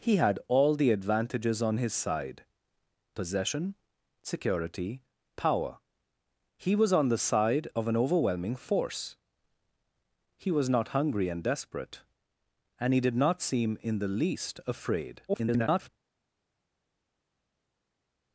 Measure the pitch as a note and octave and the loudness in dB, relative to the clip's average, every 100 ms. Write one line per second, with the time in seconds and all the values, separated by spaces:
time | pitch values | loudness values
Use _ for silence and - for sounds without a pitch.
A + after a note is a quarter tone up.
0 | - G3 A2+ G2 - B2+ D3 D3 C3+ G#2 | 4 4 4 2 2 4 4 4 2 2
1 | F#2+ G#2+ A#2 A#2+ A2+ A2+ A2+ A2 A#2+ - | 2 0 0 -2 -2 0 0 0 -2 -4
2 | G2+ D#2+ C#2 - _ _ _ _ _ _ | -4 -4 -4 -12 _ _ _ _ _ _
3 | _ - F2 F#2+ F#2+ D3 F#3 G3 _ _ | _ -8 -4 -2 -2 -4 -6 -8 _ _
4 | _ _ - - A#2 F2+ E2 - F2+ C3 | _ _ -8 -4 -2 -2 -2 -6 -8 -8
5 | _ _ _ - D#3+ A2 C#2 - _ _ | _ _ _ -2 0 0 -2 -8 _ _
6 | _ _ _ _ _ _ F3+ G#3 G#3+ F3+ | _ _ _ _ _ _ -2 2 4 4
7 | C3+ A2+ - A2+ A2 C#3 D#3 A#2 A2+ A2+ | 2 0 2 2 2 0 -2 -4 0 0
8 | C3 F3 A2+ F2+ F#2 B2+ - G3 - - | 2 2 2 0 -4 -6 -2 -2 0 -6
9 | - - _ _ _ _ _ _ _ _ | -12 -16 _ _ _ _ _ _ _ _
10 | _ _ _ _ G3 D3+ C3 B2 A2+ C3+ | _ _ _ _ 0 0 2 2 2 0
11 | D3+ G#2 F2+ E2+ F2 C#3+ - D2 C2 - | 0 0 -2 -2 -2 -4 -6 -10 -10 -14
12 | _ _ _ _ _ _ _ _ B2 C3 | _ _ _ _ _ _ _ _ 2 2
13 | B2+ A#2+ D3 F3 - B2 A2+ A2 A#2 G#2+ | 2 2 0 0 -2 0 0 -2 -4 -2
14 | G2 G2 F3 B2+ - - - - - F2+ | -2 -2 -2 -4 -10 -8 -8 -6 -4 -4
15 | C2+ B1 - G3 A2+ A#2+ A2+ F#3 - _ | -4 -14 -6 -2 2 2 2 0 -4 _
16 | _ _ _ _ _ _ _ _ _ _ | _ _ _ _ _ _ _ _ _ _
17 | _ _ _ _ _ _ _ _ _ _ | _ _ _ _ _ _ _ _ _ _
18 | _ _ _ | _ _ _